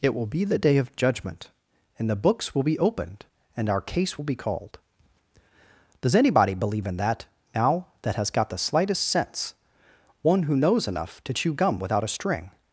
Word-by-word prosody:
It 135 Hz, -2 st, +3 dB
will 115 Hz, 0 st, -3 dB
be 155 Hz, -, -2 dB
the 205 Hz, -, +1 dB
day 145 Hz, -2 st, +5 dB
of 135 Hz, -2 st, -1 dB
judgment, 115 Hz, -9 st, -2 dB, 0.5 s
and 110 Hz, 0 st, -1 dB
the 110 Hz, -, +1 dB
books 200 Hz, -, +1 dB
will 135 Hz, -, +2 dB
be 155 Hz, +2 st, +1 dB
opened 165 Hz, -, -1 dB, 0.3 s
and 110 Hz, -3 st, -2 dB
our 100 Hz, -1 st, +1 dB
case 180 Hz, -2 st, -2 dB
will 145 Hz, -, -8 dB
be 140 Hz, -3 st, -2 dB
called. -, -, -6 dB, 1.2 s
Does 125 Hz, -, +2 dB
anybody 220 Hz, -, +6 dB
believe 105 Hz, +1 st, -3 dB
in 90 Hz, -3 st, -4 dB
that 105 Hz, +4 st, -1 dB, 0.3 s
now 150 Hz, +11 st, +2 dB, 0.2 s
that -, -, -2 dB
has 105 Hz, -2 st, -1 dB
got 110 Hz, -2 st, +1 dB
the -, -, -7 dB
slightest 175 Hz, -, +1 dB
sense? -, -, -1 dB, 0.7 s
one 175 Hz, +4 st, +4 dB
who 150 Hz, -2 st, +1 dB
knows 185 Hz, -, +3 dB
enough -, -, -6 dB
to 130 Hz, -, -5 dB
chew 160 Hz, +7 st, 0 dB
gum 110 Hz, -8 st, +1 dB
without 100 Hz, +2 st, 0 dB
a 110 Hz, -, -3 dB
string?" -, -, -3 dB
130 Hz, 195 wpm, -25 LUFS, 105-160 Hz, 1.2 s, anybody